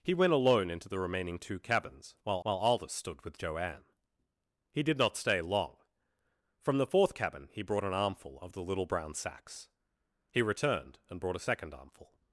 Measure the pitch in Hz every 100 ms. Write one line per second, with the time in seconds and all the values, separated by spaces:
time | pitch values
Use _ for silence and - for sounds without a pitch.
0 | - 180 180 151 127 120 90 85 - 98
1 | 90 92 87 87 - 95 - 117 - 67
2 | - - 110 95 107 92 110 120 - -
3 | - 76 - - 85 78 87 73 _ _
4 | _ _ _ _ _ _ _ 143 151 143
5 | 113 - - 95 85 101 80 - _ _
6 | _ _ _ _ _ _ - 139 131 185
7 | 196 - 95 69 69 - 92 104 98 92
8 | 101 95 - 67 90 95 87 95 90 87
9 | 78 78 87 - - - - _ _ _
10 | _ _ _ 123 110 104 147 98 67 -
11 | _ 92 92 90 - 117 82 73 69 -
12 | 87 _ _